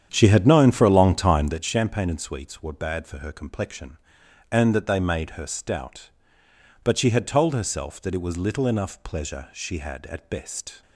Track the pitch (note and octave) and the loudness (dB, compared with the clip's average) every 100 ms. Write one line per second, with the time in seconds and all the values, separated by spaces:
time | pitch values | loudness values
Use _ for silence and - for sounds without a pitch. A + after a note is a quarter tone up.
0 | _ - G#2+ G#2 G2+ D#3+ C3+ - A2 F#2+ | _ 4 6 6 6 8 6 6 6 8
1 | F#2+ F2+ F#2 D2+ D2 D#2+ - A#2 A2 A2 | 6 4 2 2 0 -4 -4 -2 -2 -4
2 | F#2 D#2+ - C#2+ C#2 - D#2+ D2 D#2+ E2 | -4 -6 -8 -12 -12 -12 -12 -8 -8 -8
3 | D2+ - D2+ - D2 - G#2 - C2+ D2 | -10 -12 -12 -12 -14 -8 -10 -10 -18 -20
4 | _ _ _ _ _ A2+ A#2 G#2+ - G2 | _ _ _ _ _ 2 2 2 0 0
5 | F2+ E2 D#2+ - D2+ - - F2 B1+ - | 0 -2 -4 -10 -12 -10 -6 -8 -8 -18
6 | - _ _ _ _ _ _ _ - A2+ | -20 _ _ _ _ _ _ _ -2 0
7 | B2+ A#2 G2 C#3+ E3 C3 G2 - C#2+ - | 2 0 0 0 2 -2 -4 -6 -10 -10
8 | F#2+ F2+ F2 E2+ G2 B2 B2+ A2 F#2+ - | -6 -4 -4 -4 -4 -2 -2 -2 -4 -10
9 | - D#2+ D2 C#2 C#2 - - E2+ D2 C2 | -10 -8 -8 -12 -16 -14 -10 -8 -10 -12
10 | - E2 _ G2 - - - - _ | -14 -16 _ -12 -10 -14 -14 -20 _